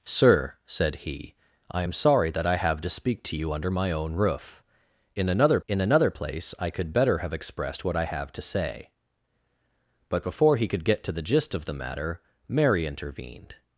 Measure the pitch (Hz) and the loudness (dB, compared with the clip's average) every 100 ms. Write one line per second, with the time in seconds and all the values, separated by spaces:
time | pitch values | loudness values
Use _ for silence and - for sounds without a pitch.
0 | - - 131 87 67 - - - 80 76 | -2 6 6 6 2 -10 -10 -2 -2 -2
1 | - 69 - _ _ _ _ 90 85 - | -8 -8 -12 _ _ _ _ -4 -4 2
2 | 151 135 82 80 85 87 85 78 85 - | 4 4 2 0 0 2 0 0 -4 -2
3 | 127 113 - 80 78 76 90 92 95 78 | -2 -4 -4 -4 -2 -2 -2 0 0 -2
4 | 80 82 101 71 - - _ _ _ _ | -2 0 0 0 -8 -20 _ _ _ _
5 | _ - 92 92 151 120 - 98 95 151 | _ -2 0 4 4 4 2 0 4 4
6 | 135 - 73 71 - - 87 87 82 98 | 4 0 -6 -6 -8 -4 -4 -4 -2 2
7 | 131 87 82 78 - - 69 - 92 82 | 2 0 -2 -6 -8 -6 -6 -4 -2 -2
8 | 82 73 69 - - 98 78 53 - _ | -2 -4 -8 -8 -4 -2 -4 -6 -16 _
9 | _ _ _ _ _ _ _ _ _ _ | _ _ _ _ _ _ _ _ _ _
10 | _ 90 - - 156 127 110 95 87 104 | _ -2 -2 4 4 4 0 0 0 0
11 | - 82 80 147 - 95 73 71 65 69 | -2 -6 0 0 0 -6 -6 -8 -8 -6
12 | 78 95 _ _ - 127 147 92 78 71 | -6 -8 _ _ -6 0 2 2 0 -6
13 | 73 69 62 60 87 - _ | -10 -10 -14 -16 -20 -20 _